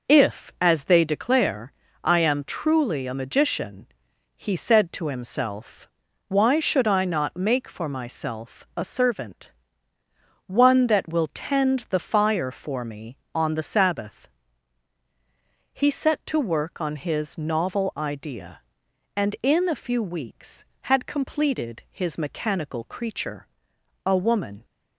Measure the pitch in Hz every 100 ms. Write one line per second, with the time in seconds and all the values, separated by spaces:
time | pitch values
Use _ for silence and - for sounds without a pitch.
0 | - 302 156 - - _ 180 160 - 175
1 | 160 151 - 262 156 101 117 _ _ _
2 | - 175 160 143 143 - 311 320 269 147
3 | 127 135 131 262 294 - 101 95 113 _
4 | _ _ _ _ - 185 - 220 180 -
5 | 156 127 120 - 117 104 - - - _
6 | _ _ _ 196 226 269 - 294 220 190
7 | 185 160 147 - 196 254 - - 156 139
8 | 120 - 139 110 117 - - - 185 -
9 | 254 208 113 - - _ _ _ _ _
10 | _ _ _ _ - 196 254 262 247 208
11 | - 165 160 - - 277 269 262 - -
12 | - 208 214 208 131 - - 131 117 107
13 | 113 - _ 165 156 156 - 220 185 139
14 | 104 _ - _ _ _ _ _ _ _
15 | _ _ _ _ _ _ _ - 285 -
16 | 311 311 - 311 220 160 151 - 151 151
17 | 175 151 151 - 156 160 180 202 190 -
18 | 151 143 151 120 87 87 _ _ _ _
19 | _ - 202 - 262 320 370 277 - 247
20 | 196 170 123 _ - - - _ - 269
21 | - 285 269 - 294 254 117 117 _ -
22 | 175 - 147 - 226 190 156 120 - -
23 | 233 - - 101 - _ _ _ _ _
24 | - 190 196 233 113 101 _ _ _